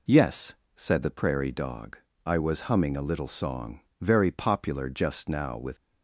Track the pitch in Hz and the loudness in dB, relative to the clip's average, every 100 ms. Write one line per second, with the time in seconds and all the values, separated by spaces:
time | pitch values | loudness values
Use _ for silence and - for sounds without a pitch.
0 | - 143 87 - - - _ - - 80 | 8 6 6 -2 -12 -16 _ -14 0 2
1 | 78 - 82 69 67 65 67 58 55 - | 0 -2 0 0 -2 -4 -6 -8 -14 -20
2 | _ _ 80 85 78 78 - 110 76 71 | _ _ -2 0 0 -2 0 2 2 -2
3 | 73 80 69 - 71 65 57 62 _ _ | -4 -4 -6 -6 -4 -6 -8 -14 _ _
4 | 92 110 92 - - 101 - 69 65 65 | 2 4 4 2 -2 0 -2 -4 -6 -2
5 | 80 - - 73 69 58 65 64 _ _ | -2 -2 -4 -4 -4 -6 -10 -12 _ _